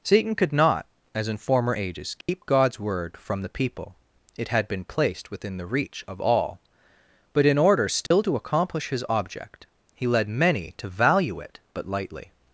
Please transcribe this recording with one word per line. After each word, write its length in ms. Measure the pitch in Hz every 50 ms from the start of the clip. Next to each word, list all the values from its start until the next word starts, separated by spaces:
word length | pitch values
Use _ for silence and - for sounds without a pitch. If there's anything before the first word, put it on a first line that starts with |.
| _
Satan 300 | - 196 220 208 220 220
could 180 | - 196 151
not, 360 | 147 143 156 160 104 80 - _ _ _ _ _ _
as 140 | 110 110
in 100 | 107 107
former 380 | 104 - - 131 127 120 120 120
ages, 420 | 107 101 92 85 78 78 - -
keep 280 | _ - - 185 _ _
God's 340 | - 139 135 135 131 - -
word 380 | 104 104 95 90 85 85 -
from 240 | - - - 104 98
the 80 | 95 90
people; 480 | - - 131 123 _ - 80 - - _ _ _ _ _ _ _ _
it 100 | - 117
had 180 | - 127 113 104
been 200 | - 101 92 90
placed 440 | - - - 151 107 87 - - -
within 280 | 104 - - 101 95
the 80 | 90 87
reach 400 | 90 117 143 - - - - -
of 140 | - 95 92
all; 400 | - 110 120 107 85 - 87 - _ _ _ _ _ _ _ _ _ _ _ _ _ _ _
but 120 | 147 139
in 120 | 147 139
order 320 | 143 156 190 202 143 107 95
still 320 | - - - - 170 196
to 120 | 208 208 147
accomplish 540 | 113 - - - 156 175 - - 156 -
his 160 | - 139 120 120 -
object, 560 | 113 110 98 - - - - - - _ - _ _ _ _ _ _
he 140 | _ 123
led 220 | 123 120 113 107 104
many 420 | 107 123 160 180 160 101 80 73 -
to 100 | - -
value 540 | 98 90 95 113 135 170 196 180 117 85 71
it 180 | 71 - _ - _ _ _
but 120 | 87 -
lightly. 460 | 92 98 98 98 - 80 71 - - _ _ _ _